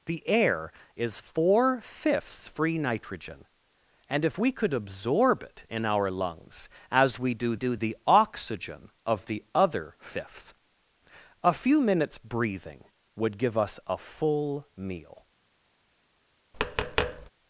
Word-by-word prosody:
The 165 -1 -6
air 95 - +3 0.2
is 120 -3 -4
four 225 +10 +3
fifths 295 +5 -3
free 165 +1 -1
nitrogen 110 - -5 0.6
and 145 +4 +1
if 160 - 0
we 240 +7 +3
could 215 - -1
absorb 120 - +2
it - - -16
in 115 0 -3
our 100 -2 +2
lungs 95 -3 -7 0.2
as 130 -2 +5
we 125 0 0
do 120 0 -2
do 125 0 -1
the 110 0 -3
oxygen 210 +3 +3 0.2
of - - -1
the - - -6
other - - +2
fifth - - -11 0.9
a - - +6
few 290 +3 +4
minutes 190 - +2
breathing 100 - -5 0.3
would 110 -2 -2
give 120 -3 0
us 105 -3 0
a - - -2
full 150 -2 -2
meal. 90 -6 -11
125 Hz, 125 wpm, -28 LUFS, 105-165 Hz, 0.9 s, a